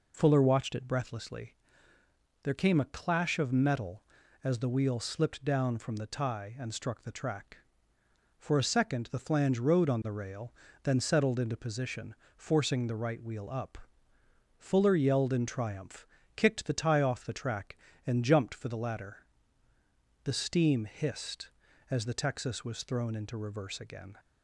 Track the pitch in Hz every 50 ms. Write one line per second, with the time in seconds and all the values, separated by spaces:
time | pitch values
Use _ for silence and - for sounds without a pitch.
0 | _ _ _ - - 156 147 143 135 131 131 135 - - - 123 127 127 131 127
1 | 123 - 123 113 - - 120 113 113 113 _ _ _ _ _ _ _ _ _ _
2 | _ _ _ _ _ _ _ _ _ 143 135 - - 190 185 147 127 - - -
3 | - - 170 165 175 165 - - 151 123 127 127 135 143 143 - 107 87 92 107
4 | _ _ _ _ _ _ _ _ - 135 127 110 127 123 120 135 135 135 123 113
5 | - - - - 156 151 - - 135 147 143 135 131 127 117 113 - - 113 107
6 | 107 - - - 147 131 113 104 101 104 117 139 127 110 107 - - 135 110 -
7 | _ 120 - - - 127 101 98 - _ - - _ _ _ _ _ _ _ _
8 | _ _ _ _ _ _ _ _ - - 151 143 123 - - 240 220 - - 120
9 | 113 - - 127 - - 156 147 143 135 127 117 120 143 170 180 175 147 123 110
10 | 107 110 104 104 101 95 95 101 117 120 _ _ - - - _ _ 143 131 127
11 | - - 165 156 139 131 120 127 123 110 113 - - 120 104 120 127 - - 113
12 | 104 104 110 _ _ _ _ _ - - 156 156 131 - 143 123 120 113 113 110
13 | 117 117 117 - 117 113 110 107 101 - 131 131 110 - - - - _ _ _
14 | _ _ _ _ _ _ _ _ _ _ _ _ - - - 190 196 202 190 165
15 | 135 135 135 135 135 123 131 123 120 - - - 117 110 101 95 95 - - -
16 | - _ _ _ _ _ _ - - 214 220 - - - 147 - - 160 156 147
17 | 143 131 123 - - - 110 - - 135 110 101 - _ - _ - - - _
18 | _ - 123 120 117 120 160 151 120 95 - - - 123 120 110 117 117 113 104
19 | 98 101 - - _ _ _ _ _ _ _ _ _ _ _ _ _ _ _ _
20 | _ _ _ _ _ 143 123 - - - - 175 165 156 139 117 107 104 - -
21 | 151 139 - - - - - _ - - _ _ _ _ _ _ _ _ 131 123
22 | 104 123 120 - - 139 - - - 135 110 - - 120 113 - - - 131 120
23 | 120 113 110 110 104 101 120 110 107 104 101 107 98 95 - - 104 104 107 98
24 | 92 95 101 - _ _ _ _